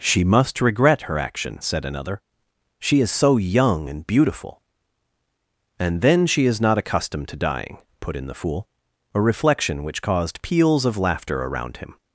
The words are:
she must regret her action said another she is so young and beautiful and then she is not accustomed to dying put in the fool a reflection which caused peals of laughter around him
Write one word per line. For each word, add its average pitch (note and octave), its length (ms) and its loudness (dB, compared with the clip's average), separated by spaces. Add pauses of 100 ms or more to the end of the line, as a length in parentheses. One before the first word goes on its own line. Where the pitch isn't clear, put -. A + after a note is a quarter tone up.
she - 200 2
must A2 380 2
regret B2 420 4
her D#2 160 -4
action B1 420 -8
said D#2 240 -4
another C#2+ 360 -8 (580)
she C#3+ 220 2
is A2 100 0
so C#3 240 4
young F#2+ 540 2
and D2+ 160 -10
beautiful - 560 0 (1160)
and F2 240 0
then F3 240 6
she D3 180 2
is A2+ 160 2
not A2 160 4
accustomed E2+ 520 -4
to D2+ 80 -12
dying C#2+ 420 -4 (200)
put D#2 160 -8
in C2+ 120 -6
the C2 80 -10
fool E2 340 -6 (460)
a G#2 60 2
reflection G#2+ 600 0
which D#2 200 -8
caused F2 400 -2
peals D#3+ 420 2
of A2+ 140 0
laughter D#2+ 460 -2
around B1 340 -6
him - 180 -14 (180)